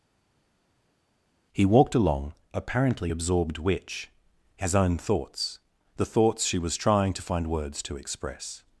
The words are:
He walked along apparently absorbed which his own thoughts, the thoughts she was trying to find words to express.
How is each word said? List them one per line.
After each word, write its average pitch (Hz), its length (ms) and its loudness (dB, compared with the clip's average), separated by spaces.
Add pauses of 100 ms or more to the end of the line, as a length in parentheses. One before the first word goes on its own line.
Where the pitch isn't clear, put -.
(1500)
He 98 120 4
walked 113 300 6
along 71 400 0 (200)
apparently 117 580 -2
absorbed 82 480 -2
which - 520 -4 (460)
his 92 180 -2
own 90 240 4
thoughts, - 600 -4 (380)
the 101 100 -2
thoughts 110 380 2
she - 140 -2
was 85 180 -4
trying 101 380 2
to - 80 -10
find 85 240 -2
words 76 360 -4
to - 140 -10
express. - 680 -12 (160)